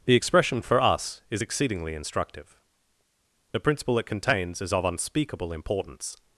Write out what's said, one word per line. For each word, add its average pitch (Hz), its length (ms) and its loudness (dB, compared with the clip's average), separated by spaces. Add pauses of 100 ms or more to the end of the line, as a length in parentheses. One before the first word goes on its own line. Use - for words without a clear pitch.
The 127 100 6
expression 127 480 2
for 127 180 4
us 98 480 2
is 107 140 -2
exceedingly 92 540 -2
instructive. - 640 -6 (920)
The 113 80 -4
principle 127 400 0
it 107 80 -4
contains 98 540 -2
is 92 120 -2
of 92 120 2
unspeakable 90 680 -4
importance. 82 640 -6 (240)